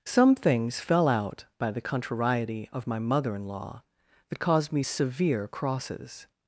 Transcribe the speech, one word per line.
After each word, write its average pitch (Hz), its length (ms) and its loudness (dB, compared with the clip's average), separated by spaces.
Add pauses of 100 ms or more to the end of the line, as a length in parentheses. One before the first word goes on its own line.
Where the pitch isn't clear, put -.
Some 254 280 6
things 120 460 2
fell 170 280 2
out 107 380 0 (140)
by 117 100 0
the 113 120 -4
contrariety 117 920 -2
of 123 140 -6
my 113 100 -2
mother 120 380 0
in 101 100 -6
law 98 380 -10 (460)
that - 100 -8
caused 156 320 2
me 147 100 2
severe 131 720 0
crosses. - 800 -6 (200)